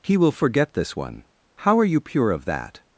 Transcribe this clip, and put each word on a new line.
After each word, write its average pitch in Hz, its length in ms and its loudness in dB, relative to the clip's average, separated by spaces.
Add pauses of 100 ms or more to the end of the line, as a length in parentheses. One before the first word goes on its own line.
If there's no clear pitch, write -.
'He 196 160 0
will 170 140 4
forget 143 420 -2
this - 240 -6
one.' 60 280 -10 (340)
'How 208 200 2
are 226 80 4
you 160 140 0
pure 123 320 0
of 73 140 -4
that? 69 360 -8 (160)